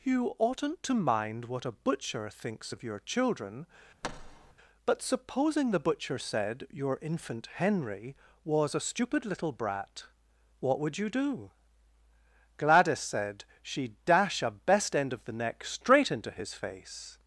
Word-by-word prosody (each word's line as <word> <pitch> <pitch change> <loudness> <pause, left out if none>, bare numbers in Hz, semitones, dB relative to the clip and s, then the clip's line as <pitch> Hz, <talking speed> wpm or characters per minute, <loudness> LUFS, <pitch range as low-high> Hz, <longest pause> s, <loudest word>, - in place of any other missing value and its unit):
'You 255 -2 +1
oughtn't 275 +9 0
to 260 - +1
mind 115 - +1
what 125 +3 -6
a 125 - -3
butcher 105 0 -2
thinks 110 +1 -9
of - - -11
your 105 -3 -7
children; 175 - -2 1.2
but - - +2
supposing 270 +2 +1
the 175 - +3
butcher 155 -5 -1
said 110 +1 -3
your 140 -2 -3
infant 155 -7 -6
Henry 140 - -1 0.3
was 155 -1 +2
a 155 - +1
stupid 245 - -1
little 175 -5 -3
brat; 100 -5 -5 0.6
what 130 - +2
would 150 0 -2
you 210 +1 -1
do?' 260 - -2 1.0
Gladys 155 +2 +7
said 100 0 -3 0.2
she'd 125 -7 -5
dash 175 +3 +6
a 120 - 0
best 185 - +3
end 140 -2 +2
of 125 -5 -7
the 120 - -8
neck 115 0 -4
straight 265 +2 +6
into - - -4
his - - -8
face." - - -10
155 Hz, 145 wpm, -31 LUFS, -, 1.2 s, Gladys